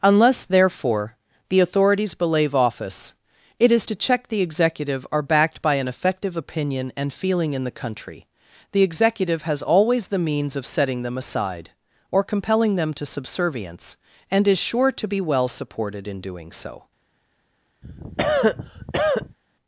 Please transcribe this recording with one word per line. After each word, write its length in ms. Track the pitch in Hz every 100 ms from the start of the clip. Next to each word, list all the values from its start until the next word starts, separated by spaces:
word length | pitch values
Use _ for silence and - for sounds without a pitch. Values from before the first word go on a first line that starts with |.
Unless, 420 | 196 202 240 254
therefore, 680 | - 185 185 - 131 107 107 _ _ _ _
the 100 | 185
authorities 560 | 180 196 196 202 214
belave 400 | - 170 156 151
office 580 | 135 123 - 98 - - _ _ _ _ _
it 120 | 233
is 140 | 233
to 120 | - 214
check 340 | - 247 _
the 100 | 214
executive 680 | 175 156 165 - 143 135 127
are 100 | 151
backed 400 | 143 156 160 -
by 140 | 156 143
an 140 | 127
effective 480 | - 185 185 196 170
opinion 560 | - 160 147 135 127 135
and 160 | 143
feeling 400 | - 185 180 160
in 140 | 139 127
the 120 | -
country, 480 | 120 110 - 80 _ _ _ _ _
the 100 | 202
executive 600 | 190 160 226 - 175 165
has 200 | 165 143
always 460 | - 175 220 247 -
the 100 | 190
means 380 | 165 147 143 139
of 100 | 123
setting 360 | - 135 123
them 160 | 120 127
aside 540 | - 123 101 87 82 _ _ _ _
or 120 | 190
compelling 520 | 196 202 202 220 226 190
them 180 | 156
to 120 | 151 147
subservience, 920 | - 127 - 175 131 90 87 - - _ _ _
and 160 | 196 202
is 100 | 190
sure 360 | - 240 262
to 140 | 262 196
be 120 | 196
well 300 | 170 135 127
supported 580 | - 127 - 104 101 101
in 140 | 98
doing 320 | 95 90 82
so. 320 | - - 60 _ _ _ _ _ _ _ _ _ _ - - - - 587 587 480 - - - - - 622 508 - - _ _